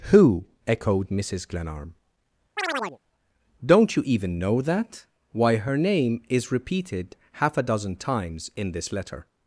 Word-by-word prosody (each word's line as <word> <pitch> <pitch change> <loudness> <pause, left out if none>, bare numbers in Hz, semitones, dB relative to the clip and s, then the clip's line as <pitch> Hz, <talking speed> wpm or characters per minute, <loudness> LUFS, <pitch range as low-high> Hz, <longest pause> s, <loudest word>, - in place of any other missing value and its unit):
"Who?" 130 - +7 0.2
echoed 100 -4 0
Missus 95 -2 -4
Glenarm. 80 -2 -9 1.7
"Don't 205 - +7
you - - +2
even 95 -10 -1
know 105 +8 +1
that? 195 - -3 0.3
Why 115 0 +4
her 135 +6 -2
name 140 - +1
is 125 0 0
repeated 125 - -4 0.2
half 150 +1 0
a 135 - +3
dozen 105 -6 -3
times 90 - -5
in 95 -4 -5
this 85 -2 -6
letter!" - - -8
115 Hz, 135 wpm, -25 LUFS, 95-140 Hz, 1.7 s, Who